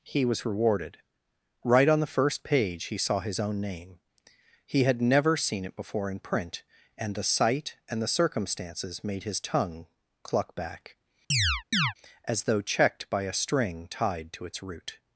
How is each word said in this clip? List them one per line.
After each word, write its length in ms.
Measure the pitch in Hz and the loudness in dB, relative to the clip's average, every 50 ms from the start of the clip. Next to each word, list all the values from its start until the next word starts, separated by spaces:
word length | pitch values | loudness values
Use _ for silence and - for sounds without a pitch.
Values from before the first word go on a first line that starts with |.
| _ | _
He 220 | - - 147 131 | -2 0 2 2
was 200 | 120 117 - - | 2 2 0 -2
rewarded. 520 | 120 101 104 117 113 107 92 82 - - - _ _ _ _ _ _ _ _ _ _ _ _ _ | -4 0 4 4 4 4 4 0 -8 -10 -16 _ _ _ _ _ _ _ _ _ _ _ _ _
Right 260 | 120 120 127 139 151 | 6 6 8 8 6
on 100 | 156 151 | 4 4
the 80 | 156 | 2
first 360 | - - - 131 143 - - _ | 0 2 2 2 2 0 -4 _
page 420 | - 147 135 110 92 87 85 - | 2 2 2 4 2 -2 -6 -6
he 120 | - 107 | -6 -4
saw 220 | 98 - - 107 98 | -4 0 0 0 0
his 200 | 90 110 92 - | 0 -2 -2 -2
own 220 | 104 104 104 101 | -2 -2 -2 -2
name. 380 | 101 101 92 82 85 92 92 - _ _ _ _ _ - _ _ _ _ _ _ _ | -4 -4 -6 -8 -10 -14 -18 -20 _ _ _ _ _ -20 _ _ _ _ _ _ _
He 180 | _ - 139 123 | _ 2 4 4
had 180 | 135 127 120 | 4 4 4
never 360 | 120 120 131 143 143 160 160 | 4 6 6 6 6 4 0
seen 260 | 151 - - 113 98 92 | 0 -2 -2 -2 -4 -4
it 100 | 92 _ | -6 _
before 340 | - 101 - - 107 101 98 | -10 -12 -6 -4 -4 -2 -2
in 100 | 95 95 | -4 -6
print, 440 | - - - 120 87 85 - - _ _ _ - _ _ _ | -4 -2 -2 -2 -2 -4 -10 -14 _ _ _ -20 _ _ _
and 180 | - 110 104 98 | -6 -6 -4 -4
the 80 | 107 101 | -2 -2
sight 540 | - - - 123 113 127 151 - - - _ _ - | -2 2 2 4 2 2 0 -4 -10 -14 _ _ -6
and 120 | 113 113 | -4 -2
the 60 | 113 | -2
circumstances 960 | 107 - - 170 160 - 127 101 - - - 95 85 85 - - 92 87 - - | -2 2 2 0 2 0 -2 -2 -2 -4 -6 -6 -8 -8 -8 -8 -8 -8 -6 -4
made 200 | 104 98 98 92 | -4 -4 -4 -4
his 160 | 110 95 - | -4 -6 -6
tongue 480 | - - - 147 107 90 80 80 82 _ _ _ _ _ _ _ _ | -4 0 0 0 0 0 -4 -12 -14 _ _ _ _ _ _ _ _
cluck 320 | - - 110 98 - _ | 0 0 0 0 -2 _
back, 420 | - 85 82 90 - _ - - _ _ _ _ _ _ _ - - - - 1077 1017 - _ - 196 151 127 - _ - - - _ _ | -8 -8 -8 -8 -12 _ -20 -20 _ _ _ _ _ _ _ 0 0 2 2 0 -2 -4 _ 0 0 0 0 -4 _ -20 -20 -20 _ _
as 200 | - 117 - - | -4 -4 -2 0
though 180 | - 113 104 | 0 0 0
checked 480 | 101 - - - 151 123 - _ - _ | 0 -2 2 2 2 2 2 _ -8 _
by 140 | - 98 98 | -4 -2 -2
a 100 | 98 - | -2 -4
string 540 | - - - 151 135 120 95 85 82 85 | -4 -2 0 0 0 0 -2 -4 -8 -12
tied 440 | - - - 117 104 90 82 80 80 - | -12 -4 -2 -2 -2 -2 -4 -8 -12 -12
to 120 | - 90 | -12 -12
its 160 | 87 - - | -10 -10 -10
root. 380 | 98 95 87 78 _ - - _ _ _ _ | -10 -10 -10 -10 _ -16 -18 _ _ _ _